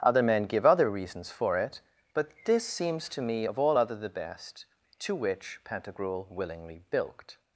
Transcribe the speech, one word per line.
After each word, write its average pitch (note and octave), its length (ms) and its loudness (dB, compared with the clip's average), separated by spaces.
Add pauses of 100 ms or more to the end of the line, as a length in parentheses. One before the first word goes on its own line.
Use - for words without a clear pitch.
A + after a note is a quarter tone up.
Other B2 200 6
men A2 220 4
give G#2 200 0
other D#3+ 240 6
reasons F#2 400 -6
for F#2 300 0
it, G#2+ 220 -4 (340)
but D3+ 140 -2 (160)
this A3+ 220 2
seems E3 420 -4
to - 120 -6
me A2+ 240 -2
of G#2 160 -2
all C#3+ 200 4
other A#2 200 4
the G#2 140 -6
best. - 560 -10 (340)
To G3+ 140 -4
which G#2 500 -4
Pantagruel F#2+ 640 -6
willingly E2 640 -8
bilked. - 480 -4 (160)